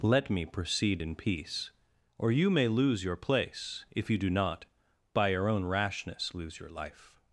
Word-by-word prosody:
Let 125 +6 +5
me 90 -6 0
proceed 95 +1 0
in 80 -1 -6
peace, - - -3 0.5
or 115 +1 +1
you 165 +11 +5
may 135 -10 +5
lose 120 -3 +3
your 90 -2 -2
place, - - -1
if - - -4
you 110 - +3
do 95 -2 -1
not, 90 -3 0 0.5
by 100 -2 +4
your 95 +2 +1
own 105 -4 +1
rashness, 100 +2 -2
lose 80 -2 -9
your - - -14
life." - - -12
100 Hz, 180 wpm, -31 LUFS, 90-110 Hz, 0.5 s, Let